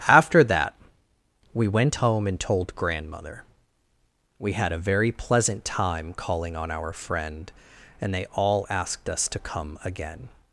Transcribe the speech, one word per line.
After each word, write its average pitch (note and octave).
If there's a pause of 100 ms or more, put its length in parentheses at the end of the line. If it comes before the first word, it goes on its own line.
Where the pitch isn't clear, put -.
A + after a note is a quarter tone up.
After D#3
that, E2+ (800)
we A#2
went A2
home A2
and F#2+
told F2+
Grandmother D#2 (920)
we G#2
had F#2+
a E2
very G2
pleasant A#2
time E2+
calling E2+
on D#2+
our D#2+
friend D#2 (500)
and G2
they F#2
all G2+
asked -
us -
to -
come D#2
again. F#2 (240)